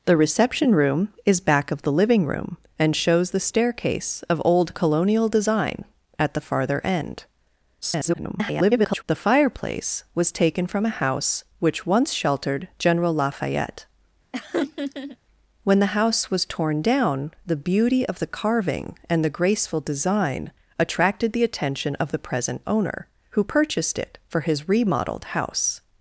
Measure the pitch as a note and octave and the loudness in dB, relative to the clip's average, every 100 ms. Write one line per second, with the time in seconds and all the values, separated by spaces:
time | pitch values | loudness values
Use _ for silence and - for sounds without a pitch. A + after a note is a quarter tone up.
0 | - E3 D#3 - A#3+ - C#4 F3 C#3+ C#3 | 4 4 4 4 2 4 4 6 4 2
1 | G#3 - - F#3 - C#3+ C#3 C#3+ D3+ D3 | -2 0 0 2 2 2 0 -2 0 2
2 | G#3+ A#3 D3+ - - E3+ _ - D#3 D3+ | 4 4 2 -2 -6 -12 _ 0 0 2
3 | - E3+ F3+ G3 - A3 A#3+ A#3 - - | 2 2 2 -2 0 0 0 -2 -4 -4
4 | - - - D#3+ - F3 E3+ - E3 D3+ | -6 -10 -2 0 4 4 2 0 2 2
5 | F#3+ A3 A3+ G#3+ G#3 A3 C#3+ - - _ | 2 2 2 2 2 0 -2 -4 -14 _
6 | _ - D3+ D3+ - C3+ C3 C#3 - F3+ | _ -4 -2 -2 -2 -2 0 -2 -2 -4
7 | - - - _ _ _ _ _ - D#3+ | -4 -12 -18 _ _ _ _ _ -6 -4
8 | D3+ E3+ - - G#3+ D3+ F#3 A#3 G#3 - | -2 -4 -4 -6 -4 0 2 4 2 0
9 | - D#3 G3+ C4+ C#4 - - A1+ - - | -2 -2 2 4 2 0 -6 -6 -8 -10
10 | _ - E3+ - E3 - F3 G3+ A3+ - | _ -4 -2 2 2 2 -4 -2 -2 -2
11 | C3+ B2+ - - _ _ E3 - E3 G#3 | -2 -2 -4 -6 _ _ -2 0 0 2
12 | D4 - D#3 C#3 C#3 C#3 F3+ _ F3 E3+ | 2 -2 -2 -2 -2 -4 -6 _ 2 2
13 | E3+ D#3 C#3 - C#3 C#3+ - - - _ | 2 0 -2 -2 -4 -2 -4 -10 -20 _
14 | _ _ _ B3+ - - D4 - C#4 C#4+ | _ _ _ -14 -6 -4 -4 -6 -8 -8
15 | C#4 - _ _ _ _ G3+ G3 G3 G#3 | -14 -16 _ _ _ _ 2 2 2 0
16 | A3+ A3 - F#3 - - D#3 D3+ D#3+ C#4 | 0 0 -2 -4 -4 -2 -2 0 2 2
17 | G3+ C3+ D3 - - D3+ F3+ G3 A#3+ B3+ | 0 -2 -6 -10 -6 -4 0 2 2 2
18 | - F3+ - - G#3+ A#3 F3+ D#2 - - | 0 -4 -6 -4 0 0 0 -4 -8 -14
19 | - E3 D#3 C#3+ F3+ G#3+ - D#3+ D3 C#3+ | -2 0 0 0 0 0 -2 -4 -4 -2
20 | F3+ G#3 E3 - D2 _ _ - E3 - | 0 0 0 -4 -8 _ _ -4 -2 2
21 | F3+ - A3+ A#3 A#3 - C#3+ C#3 D3 C#3 | 0 2 -2 0 -2 0 -4 -2 -4 -4
22 | C#3+ - - B2+ - B2+ - G#3+ F#3 - | -4 -4 -4 -4 -4 -6 -2 0 0 -4
23 | - _ _ - G#3 - - - D#3+ - | -12 _ _ -2 2 2 2 0 -2 -4
24 | - - _ E3 D3+ D3 D3+ G#3+ A3 C#3 | -8 -12 _ -2 0 -2 2 2 2 0
25 | - - - E3 - - - - _ _ | -2 -6 -6 -6 -4 -2 -4 -4 _ _